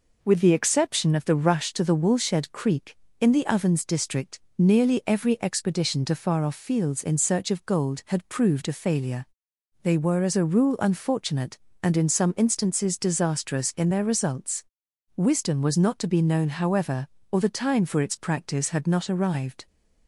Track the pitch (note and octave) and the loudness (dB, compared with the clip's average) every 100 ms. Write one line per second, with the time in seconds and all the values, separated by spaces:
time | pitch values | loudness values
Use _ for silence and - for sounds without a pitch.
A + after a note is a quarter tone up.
0 | _ _ G#3 F#3+ F#3 E3 - C#4+ E4 - | _ _ 0 4 6 4 2 0 0 0
1 | D#3+ D#3 - D3+ D#3 E3 - - F3 D#3+ | 0 0 2 2 2 0 -2 -2 0 2
2 | F3 A#3+ - E3 D3 - A3+ D3+ - - | 2 0 0 -2 -4 -4 -2 -2 -4 -20
3 | - _ A#3 C#4 - G#3 F#3 E3+ - D#3+ | -20 _ 4 4 2 0 2 0 0 -4
4 | - C#3 - - _ - F3+ A3 B3 B3+ | -2 -6 -6 -16 _ 2 4 4 4 0
5 | - G#3+ A#3+ A3+ F#3 - - E3+ D#3+ C#3 | 0 -2 0 -2 -2 -4 -4 -2 -2 -2
6 | C3+ D#3 - E3 D3+ - - B3+ D#3 C#3 | -2 -2 -2 0 -2 -4 -4 -2 0 -2
7 | - D#3 - F3+ - F#3+ - F3+ C3+ C#3 | -2 -2 0 -2 -2 -6 -2 0 0 -4
8 | - F#3+ _ - A3+ C#3 C#3+ D3+ F#3 D3+ | -6 -6 _ 0 2 2 -4 -6 -2 -2
9 | B2+ B2 - _ _ _ _ _ F3 E3 | -2 -6 -10 _ _ _ _ _ 0 2
10 | E3 F3+ F#3 F#3+ E3 G3 C#4 C4 G3+ F3+ | 2 0 2 2 2 4 2 2 -2 -2
11 | - B3+ - C#3 B2+ - - - F3+ E3 | -2 -4 -2 -4 -4 -10 -20 -4 0 2
12 | D#3+ - F3+ - A3+ - G3 - G3 F3+ | 2 2 0 2 0 0 -2 -2 -4 -2
13 | F#3 E3+ E3+ D#3 - C3+ C3+ - E3+ F#3+ | -2 0 0 -2 -4 -4 -4 0 0 0
14 | G#3 A3+ E3+ C3 - - _ _ _ _ | 0 -2 -2 -4 -8 -10 _ _ _ _
15 | _ - F#3+ D4+ - C#3+ C#3+ D3+ G3 B3+ | _ 0 0 0 0 0 2 2 2 0
16 | F3+ E3+ E3 D#3+ D#3 D3+ F3 G3 F3 C3 | -2 2 2 2 0 -2 -2 0 -2 -6
17 | C#3 - - F#3+ G#3 - C4 C4+ E3+ D#3 | -6 -14 -4 -2 -2 -2 -2 0 0 0
18 | C#3+ - - D#3 - C#3+ C#3+ D#3+ D#3+ F3+ | -2 -4 -4 -4 -4 -4 -2 -2 0 -2
19 | - F#3 F#3+ D3 C3 - - _ _ _ | -2 -2 -2 -2 -6 -10 -20 _ _ _